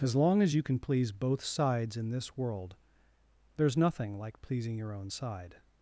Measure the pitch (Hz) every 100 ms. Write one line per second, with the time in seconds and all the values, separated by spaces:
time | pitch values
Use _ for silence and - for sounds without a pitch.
0 | 131 127 160 202 196 147 147 131 - 131
1 | 120 101 131 135 - - 143 120 113 113
2 | 110 123 - - 123 101 92 - _ _
3 | _ _ _ _ _ - 151 131 170 -
4 | 110 101 110 - - 127 117 113 110 101
5 | 98 - 123 98 90 - _ _